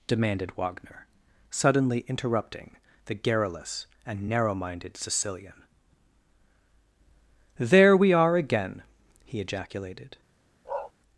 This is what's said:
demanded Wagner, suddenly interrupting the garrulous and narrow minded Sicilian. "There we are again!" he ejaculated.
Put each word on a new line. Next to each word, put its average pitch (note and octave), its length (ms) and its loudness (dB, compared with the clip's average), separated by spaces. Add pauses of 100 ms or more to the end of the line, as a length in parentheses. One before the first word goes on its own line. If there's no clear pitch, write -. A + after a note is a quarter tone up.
demanded G#2 460 0
Wagner, - 540 -10 (420)
suddenly C3 580 2
interrupting - 720 -6 (280)
the - 80 -8
garrulous G2+ 760 -4 (180)
and G2+ 240 -8
narrow A2 260 0
minded F2+ 440 -8
Sicilian. F#2+ 680 -8 (1900)
"There F#3+ 380 8
we F#3 180 6
are E3 240 4
again!" G2+ 460 -2 (420)
he G#2+ 160 -8
ejaculated. G2 760 -10 (1000)